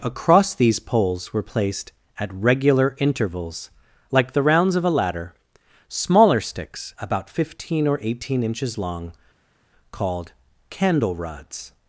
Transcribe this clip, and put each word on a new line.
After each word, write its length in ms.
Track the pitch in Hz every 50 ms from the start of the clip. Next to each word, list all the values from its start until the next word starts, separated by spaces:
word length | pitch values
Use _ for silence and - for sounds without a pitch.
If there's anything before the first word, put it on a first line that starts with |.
| -
Across 520 | 120 - - - - 165 196 196 - -
these 240 | - 123 117 107 -
poles 520 | _ - - 113 101 92 90 90 - -
were 120 | - 107 101
placed 480 | - - 117 101 98 98 - - - _ _ _ _ _
at 160 | - 104 92 95
regular 640 | 95 101 120 131 135 135 143 135 131 131 135 135
intervals, 720 | - 143 143 139 - 117 92 85 90 85 82 82 - - - _ _ _ _ _ _ _ _
like 180 | 127 131 127 127
the 120 | - 143
rounds 340 | 135 151 156 165 185 190 175
of 80 | 180 170
a 60 | 180
ladder, 440 | 165 127 98 90 87 85 85 82 _ _ _ _ _ _ _ _ _ _ _ _
smaller 500 | - - - - 180 202 226 196 139 107
sticks 560 | - - - - 82 - - - - - _ -
about 300 | - 98 117 95 92 -
fifteen 580 | - - 156 - - - - - 165 160 151
or 140 | 147 151 147
eighteen 400 | - 110 120 123 - - 135 127
inches 340 | 120 110 110 - 135 120 107
long, 360 | 110 95 87 87 85 85 85 - _ _ _ _ _ _ _ _ _ _ _ _ _ _ _ -
called 400 | - 104 92 90 87 85 - _ _ _ _ _ _ _ _
candle 440 | - - 196 190 170 151 117 95 87
rods. 560 | 82 85 80 78 71 71 _ - - - - _ _ _